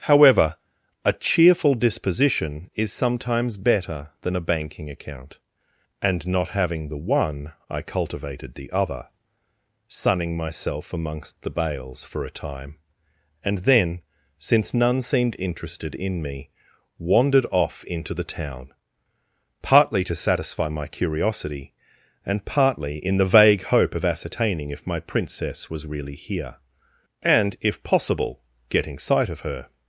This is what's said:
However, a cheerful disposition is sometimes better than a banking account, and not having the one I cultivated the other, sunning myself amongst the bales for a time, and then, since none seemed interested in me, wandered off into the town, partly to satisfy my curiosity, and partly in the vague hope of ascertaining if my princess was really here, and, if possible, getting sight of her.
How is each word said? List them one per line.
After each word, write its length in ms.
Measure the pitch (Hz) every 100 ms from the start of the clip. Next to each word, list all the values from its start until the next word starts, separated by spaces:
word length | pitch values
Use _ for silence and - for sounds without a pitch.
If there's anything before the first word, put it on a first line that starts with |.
However, 500 | - 147 143 104 78 - _ _ _ _
a 80 | 101
cheerful 640 | - - - 170 175 147
disposition 960 | 117 117 - 98 90 139 - 78 76 90
is 180 | - 107
sometimes 640 | - 123 120 123 117 123 101
better 520 | 120 104 - 76 71 _
than 140 | 90
a 120 | 92 85
banking 420 | 82 76 - 76
account, 480 | 71 - 67 67 - _ _ _ _ _ _
and 240 | 98 90
not 240 | 92 92 87
having 400 | 101 87 82 76
the 80 | 73
one 560 | 85 143 85 71 73 - _
I 140 | 76
cultivated 720 | - 92 82 73 71 69 -
the 160 | - 67
other, 340 | 95 92 64 - _ _ _ _ _ _ _ _
sunning 480 | - 117 90 85
myself 560 | 82 80 - 87 76 -
amongst 520 | 85 80 78 - -
the 80 | -
bales 520 | 78 80 69 64 65
for 220 | - 76
a 60 | 69
time, 460 | - 76 67 69 73 _ _ _ _ _ _
and 140 | 101 98
then, 420 | 107 127 87 85 _ _ _ _
since 340 | - 113 107
none 300 | 120 120 127
seemed 320 | 123 131 123 -
interested 560 | 92 82 78 - 78
in 300 | - 95 90
me, 260 | 73 69 69 _ _ _ _ _
wandered 480 | 82 104 139 135 120
off 320 | 92 82 -
into 320 | - 85 80
the 80 | 85
town, 480 | 87 - 73 64 65 _ _ _ _ _ _ _ _ _
partly 420 | - 139 147 104
to 100 | 90
satisfy 520 | 82 - 87 80 - 78
my 200 | 78 73
curiosity, 880 | - 85 78 101 110 78 71 67 _ _ _ _ _
and 180 | - 104
partly 540 | - - 135 127 73 73
in 200 | 90 95
the 140 | 95
vague 340 | 110 107 101
hope 280 | - 123 87
of 100 | 87
ascertaining 680 | 87 82 - - 113 85 73
if 160 | 73 -
my 120 | 85
princess 720 | - 120 87 - 78 - -
was 160 | 80 76
really 300 | 76 71 73
here, 400 | - 92 65 - _ _ _ _ _ _
and, 360 | 170 139 101 -
if 240 | 110 -
possible, 560 | - 180 - 90 58 - _ _ _
getting 280 | 85 80 67
sight 300 | - 139 107
of 140 | 78
her. 280 | 78 67 - _